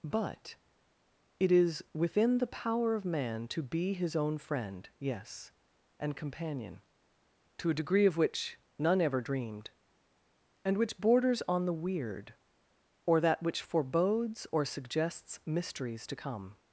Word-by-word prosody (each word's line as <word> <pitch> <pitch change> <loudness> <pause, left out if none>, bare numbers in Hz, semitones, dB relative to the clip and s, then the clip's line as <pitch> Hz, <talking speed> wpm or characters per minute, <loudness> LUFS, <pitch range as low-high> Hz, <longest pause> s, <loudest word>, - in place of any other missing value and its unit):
But, 215 +9 -4 0.8
it 185 -1 +4
is 175 -3 +6
within 210 +10 +3
the 250 - +1
power 230 0 0
of 210 -3 -4
man 120 -9 -2
to 165 - -2
be 165 +8 -1
his 175 -3 -2
own 155 -1 +1
friend, 115 -11 -5
yes, 135 -7 -6 0.5
and 150 -1 -3
companion, 145 -5 -7 0.8
to 170 - 0
a 160 - +3
degree 190 +7 +5
of 175 -4 +1
which 165 - +1 0.2
none 175 +5 +4
ever 135 -6 +2
dreamed, 115 -5 -5 1.0
and 195 0 +2
which 225 0 0
borders 245 +2 +5
on 180 0 +2
the 175 - +1
weird, 160 - -4 0.7
or 165 -2 +6
that 165 0 +3
which 165 -1 0
forebodes 190 - +1
or 155 -2 +2
suggests 155 +5 -3
mysteries 135 -8 -4
to - - -5
come. 105 -7 -8
165 Hz, 140 wpm, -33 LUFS, 140-185 Hz, 1.0 s, is